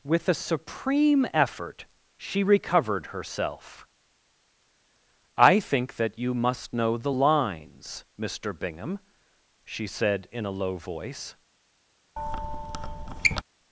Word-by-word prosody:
With 165 +4 0
a 180 - +5
supreme 270 - +2
effort - - 0 0.3
she 200 0 -2
recovered 170 - +3
herself. - - -7 1.5
"I 190 - +9
think 135 -9 -2
that 115 -2 -1
you 125 +1 -2
must 125 +1 -1
know 115 -1 +1
the 130 +5 -3
lines, 135 - 0
Mister - - -5
Bingham," 115 - -7 0.6
she 110 - -6
said 100 -2 -1
in 120 -2 -6
a 100 - -3
low 95 -1 -3
voice. 85 - -9
125 Hz, 100 wpm, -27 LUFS, 105-170 Hz, 1.5 s, I